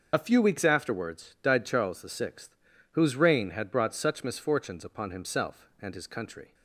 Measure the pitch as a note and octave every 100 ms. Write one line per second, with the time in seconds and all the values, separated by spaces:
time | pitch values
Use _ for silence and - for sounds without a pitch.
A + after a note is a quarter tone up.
0 | _ D#3 - B3 G#3 E3+ E3 D3+ - F#2+
1 | E2+ E2 - _ C#3 B2+ G2+ B2+ G2 E2+
2 | F#2 - G#2+ - - _ _ _ _ -
3 | D#3+ B2 E3+ C#3 F#2+ G2 G#2 B2+ A2+ -
4 | D3+ - B2 - - D3 - F2 G2 -
5 | G#2 F#2 F2+ C#3 E2+ - _ _ G2+ F#2
6 | - - A2+ - - _